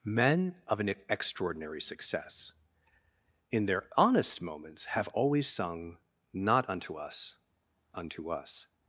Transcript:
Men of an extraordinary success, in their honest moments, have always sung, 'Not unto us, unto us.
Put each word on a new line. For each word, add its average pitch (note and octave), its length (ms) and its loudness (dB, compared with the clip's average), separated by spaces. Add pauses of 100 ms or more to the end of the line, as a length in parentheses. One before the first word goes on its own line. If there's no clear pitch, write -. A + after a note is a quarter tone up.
Men C#3+ 520 4 (120)
of G2+ 120 2
an G#2 100 0 (200)
extraordinary D#2+ 720 -2
success, - 720 -6 (960)
in G#2+ 160 2
their F#2+ 280 0
honest G#3+ 460 6
moments, D#2 440 -8
have - 220 -2
always C#3+ 400 2
sung, E2+ 520 -4 (360)
'Not G#2 380 2
unto F2+ 260 -6
us, - 420 -6 (560)
unto E2 360 -8
us. - 380 -6 (220)